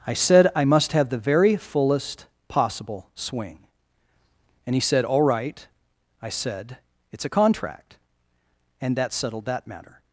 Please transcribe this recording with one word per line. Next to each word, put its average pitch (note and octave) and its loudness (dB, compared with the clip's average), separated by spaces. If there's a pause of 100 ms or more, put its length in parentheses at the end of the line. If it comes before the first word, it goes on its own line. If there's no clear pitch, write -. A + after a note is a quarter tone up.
I A#2 -6
said F3+ 6
I C#3+ 2
must D3 2
have D3 2
the B2+ -4
very D#3+ 2
fullest - -2 (200)
possible A2 -4
swing, F#2+ -10 (1040)
and A#2+ -4
he C3 2
said C3 2
"all C3+ 2
right." C3 -2 (540)
I A2+ -10
said A2 -8 (340)
"It's - -12
a C#3 -6
contract" - -2 (840)
and B2+ -2
that B2+ -4
settled A2 -6
that B2+ -8
matter. F#2 -18 (120)